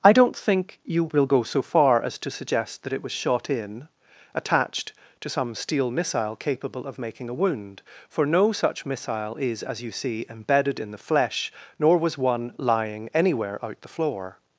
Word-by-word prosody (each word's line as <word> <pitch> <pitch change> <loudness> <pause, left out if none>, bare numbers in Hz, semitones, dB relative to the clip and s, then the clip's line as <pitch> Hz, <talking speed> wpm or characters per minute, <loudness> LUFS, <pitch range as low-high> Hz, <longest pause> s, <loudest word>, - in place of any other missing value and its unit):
I 200 +2 +12
don't 250 +1 +7
think 195 -1 0
you 170 0 +1
will 150 -4 +3
go 135 -3 +5
so 135 +5 0
far 135 -6 +5
as - - -4
to - - -5
suggest - - -3
that - - -5
it - - -3
was - - -6
shot 125 +3 0
in, 115 0 -4 0.5
attached - - 0 0.3
to - - -6
some 120 -3 -2
steel 130 +2 -1
missile 120 -8 -1
capable 135 -1 -4
of 135 - -9
making 120 0 -7
a 120 - -5
wound; 105 - -2 0.3
for 155 - +1
no 180 +9 +5
such 210 - -1
missile 110 -5 -4
is, 120 -5 -2
as 115 - -6
you 115 - -7
see, 115 +1 -4
embedded 140 +5 +1
in 110 - -6
the 105 - -10
flesh - - +1 0.3
nor 165 +3 +6
was 165 -2 0
one 120 -2 0
lying 110 -3 0
anywhere 120 - +2
out - - -7
the - - -17
floor. 110 - -4
130 Hz, 190 wpm, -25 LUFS, 115-155 Hz, 0.5 s, I